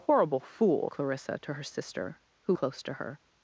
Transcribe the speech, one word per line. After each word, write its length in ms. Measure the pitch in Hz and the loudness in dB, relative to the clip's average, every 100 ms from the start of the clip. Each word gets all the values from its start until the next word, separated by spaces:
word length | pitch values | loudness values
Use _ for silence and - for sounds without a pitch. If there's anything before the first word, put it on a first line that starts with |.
"Horrible 340 | - 285 160 135 | 6 4 4 0
fool!" 500 | - - 214 139 - | -4 2 4 4 0
Clarissa 480 | - 139 135 - - | -2 -4 -2 -4 -8
to 160 | - | -6
her 80 | 143 | -8
sister, 580 | 143 - - - 92 - _ _ | -6 -8 -8 -8 -8 -10 _ _
who 140 | - | -2
close 300 | 185 131 - | 0 -2 -4
to 100 | - | -10
her. 260 | 135 - 143 _ _ | -8 -10 -12 _ _